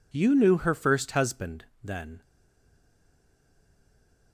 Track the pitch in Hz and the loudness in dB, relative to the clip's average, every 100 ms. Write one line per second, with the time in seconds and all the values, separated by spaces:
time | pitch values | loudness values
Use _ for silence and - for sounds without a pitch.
0 | _ 139 214 277 196 180 170 151 139 135 | _ -2 2 4 4 4 0 0 0 0
1 | - 143 127 - 87 80 - _ 101 92 | 0 -2 -2 -4 -12 -12 -20 _ -12 -10
2 | 80 82 _ _ _ _ _ _ _ _ | -12 -18 _ _ _ _ _ _ _ _
3 | _ _ _ _ _ _ _ _ _ _ | _ _ _ _ _ _ _ _ _ _
4 | _ _ _ | _ _ _